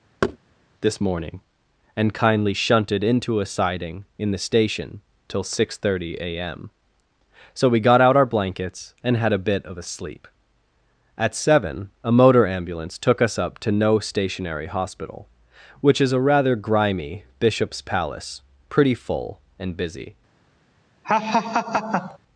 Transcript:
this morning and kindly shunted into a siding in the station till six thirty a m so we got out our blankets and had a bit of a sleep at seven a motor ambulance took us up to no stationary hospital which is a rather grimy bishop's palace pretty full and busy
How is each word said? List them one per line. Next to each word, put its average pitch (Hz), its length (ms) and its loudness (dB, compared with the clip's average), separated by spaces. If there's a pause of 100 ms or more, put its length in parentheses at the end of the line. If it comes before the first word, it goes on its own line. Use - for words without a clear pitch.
(800)
this 107 180 0
morning 90 400 -4 (560)
and 110 180 2
kindly 107 400 2
shunted 104 500 2
into 117 360 0
a 95 60 -2
siding 90 600 -4 (120)
in 104 120 -2
the 92 80 -2
station - 640 -2 (280)
till 98 140 -4
six - 340 -2
thirty 90 440 -4
a 85 180 -8
m 87 320 -10 (840)
so 131 140 2
we 117 120 4
got 123 200 6
out 127 160 6
our 139 100 6
blankets 95 680 -4 (100)
and 123 140 0
had 110 160 0
a 98 60 0
bit 95 260 -2
of 87 140 -14
a 87 40 -14
sleep - 440 -14 (920)
at 110 180 0
seven 98 540 0 (160)
a 117 80 0
motor 123 340 8
ambulance 87 520 -6
took 123 240 2
us 110 160 0
up 87 220 -4
to 110 120 -2
no 107 260 4
stationary 92 680 -4
hospital 90 600 -8 (520)
which 139 200 4
is 135 120 4
a 131 80 2
rather 135 340 2
grimy 101 680 0 (140)
bishop's - 420 -2
palace - 640 -6 (260)
pretty 135 260 4
full - 460 -8 (180)
and 92 180 -8
busy 82 400 -8 (2250)